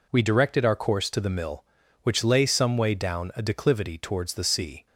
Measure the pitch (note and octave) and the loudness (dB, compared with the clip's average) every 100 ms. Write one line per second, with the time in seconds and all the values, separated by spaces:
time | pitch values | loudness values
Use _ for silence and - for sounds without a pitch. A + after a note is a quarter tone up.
0 | _ B2+ A2 G#2+ C#3+ C#3+ A#2+ G#2+ - G2 | _ 2 4 4 2 2 2 2 0 0
1 | - - G2+ F#2 D#2+ D2 _ _ _ _ | -2 -2 -2 -2 -4 -8 _ _ _ _
2 | - - A2+ C3 C3+ - B2 A#2+ A2 G2 | -4 0 2 4 2 2 0 2 0 0
3 | F#2+ F2 F2+ - A2 G#2 - A2 F2 E2 | -4 -4 -6 -6 -4 0 0 0 -4 -8
4 | - F#2+ F2+ - F2 - E2 B1+ _ | -6 -4 -4 -4 -4 -2 -4 -12 _